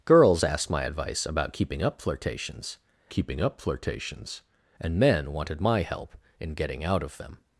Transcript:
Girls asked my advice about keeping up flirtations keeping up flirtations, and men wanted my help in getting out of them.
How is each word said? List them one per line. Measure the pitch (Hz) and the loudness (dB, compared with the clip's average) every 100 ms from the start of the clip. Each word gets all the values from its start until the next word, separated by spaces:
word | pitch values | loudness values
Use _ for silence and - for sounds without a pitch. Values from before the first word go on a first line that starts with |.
Girls | - 165 120 85 | 8 10 10 6
asked | 78 76 - | 2 -2 -2
my | 73 | -2
advice | 65 76 71 - - | -2 -4 -6 -4 -2
about | 78 69 | -2 -4
keeping | - 98 71 | -2 -4 0
up | 110 - | -2 -2
flirtations | - 80 - - - - - - _ _ _ | -6 -4 -6 -6 -10 -10 -14 -14 _ _ _
keeping | - - 65 | -4 -4 -2
up | 113 - | -2 -2
flirtations, | 95 67 - - - - - - _ _ _ _ | -4 -4 -4 -6 -10 -12 -14 -16 _ _ _ _
and | 82 85 | -2 4
men | 139 87 71 | 4 4 0
wanted | 73 73 73 | -6 -6 -2
my | 104 110 | 0 2
help | 82 - - - _ _ | 0 -6 -8 -18 _ _
in | 80 | -10
getting | 78 73 67 | -4 -6 -4
out | 80 95 | -2 -2
of | 71 - | -2 -12
them. | - 76 _ | -16 -18 _